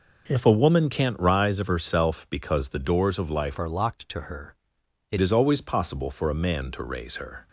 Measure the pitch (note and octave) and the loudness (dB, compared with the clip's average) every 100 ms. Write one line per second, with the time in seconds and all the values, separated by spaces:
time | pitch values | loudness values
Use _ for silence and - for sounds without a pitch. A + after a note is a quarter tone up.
0 | _ _ - C3 B2 G#2+ D3 E3+ D3+ - | _ _ -4 4 6 6 6 4 2 0
1 | C3 G#2 F2+ F#2+ G#2 G2 F#2 F2 - E2+ | -2 2 2 4 2 0 -2 -2 0 2
2 | E2 D#2 - D#2 - D2 C2+ D2 C#2 F2 | 2 0 -8 -8 -2 -2 -2 -6 0 2
3 | G2 F#2 D#2+ D2+ D2 - E2+ E2 A2+ - | 2 -2 -4 -2 -4 -4 -6 -2 -4 -6
4 | - E2 - C#2+ D2+ _ _ _ _ _ | -12 -12 -10 -12 -14 _ _ _ _ _
5 | _ G2 F#2 A2+ C#3 C#3+ - A#2 F2+ C#2+ | _ 0 4 4 4 0 0 -2 -2 -6
6 | C2+ - D#2 D2+ F2+ D#2 C2+ - A#1+ B1+ | -8 -4 -2 0 -2 -2 -6 -10 -8 -8
7 | A#1+ - C2 - _ | -8 -10 -10 -14 _